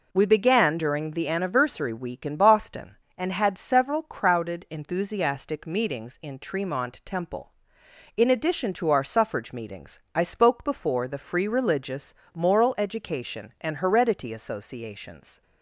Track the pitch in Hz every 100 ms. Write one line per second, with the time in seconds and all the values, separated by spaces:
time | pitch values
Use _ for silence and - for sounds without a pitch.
0 | _ 185 202 214 226 254 165 165 156 147
1 | 156 160 165 165 180 226 294 - 135 113
2 | 127 123 147 151 208 214 - 120 98 -
3 | _ - 185 185 208 190 - 254 254 302
4 | 311 - 190 175 170 170 - 156 147 180
5 | 196 214 156 139 - 151 160 185 220 123
6 | 110 - 151 135 - 190 190 139 123 -
7 | - 185 170 78 - _ _ _ _ -
8 | - - 240 254 302 - 220 180 160 143
9 | 135 226 220 135 - 123 107 95 71 -
10 | _ 156 175 - 233 240 - 269 160 123
11 | 127 139 - 175 208 240 247 147 131 135
12 | - - _ 165 175 208 240 220 208 226
13 | - 139 117 110 107 _ 160 147 185 214
14 | 240 208 120 110 - 110 - 123 113 104
15 | - 80 - - _ _